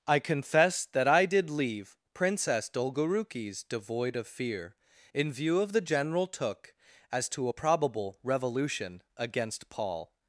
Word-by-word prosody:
I 145 -1 +6
confess 160 +4 +4
that 130 +1 +1
I 175 +6 +8
did 195 -4 +3
leave 115 -10 -3 0.2
Princess 185 - +1
Dolgoruki's 130 - -2
devoid 115 +3 -4
of 120 - -5
fear, 110 -7 -6 0.4
in 145 +1 0
view 160 +7 +2
of 205 0 -1
the 225 - +4
general 160 +3 +1
took 185 - -6 0.4
as 125 0 0
to 130 -2 -2
a - - +1
probable 120 -11 0
revolution 130 -7 -2
against 120 -1 -4
Paul. - - -6
135 Hz, 140 wpm, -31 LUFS, 115-160 Hz, 0.4 s, I